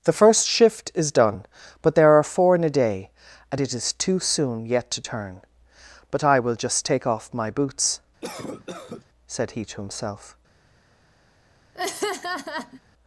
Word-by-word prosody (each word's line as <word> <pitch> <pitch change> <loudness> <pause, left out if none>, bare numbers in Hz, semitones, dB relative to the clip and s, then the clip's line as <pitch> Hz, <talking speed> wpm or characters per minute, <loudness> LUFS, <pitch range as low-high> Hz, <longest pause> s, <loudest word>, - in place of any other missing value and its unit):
"The 165 - +3
first 215 +6 +6
shift 225 -1 +3
is 155 -4 0
done, 105 -6 +2 0.4
but 160 - +3
there 155 -2 +8
are 150 - +6
four 180 +3 +3
in 170 - 0
a 160 - +1
day, 110 -9 -1 0.4
and 140 0 -3
it 135 -2 -2
is 120 - -2
too 190 -1 -1
soon 130 -10 -1
yet 120 +1 -3
to - - -3
turn. 100 -6 -10 0.7
But 140 - -3
I 140 -2 +5
will 120 -1 -1
just 125 +2 -1
take 130 - -1
off 115 0 -4
my 110 -2 -4
boots," 140 +2 -1 1.3
said 60 - -6
he 110 - -9
to 105 - -13
himself. 100 +1 -11
130 Hz, 145 wpm, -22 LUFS, 110-155 Hz, 1.3 s, there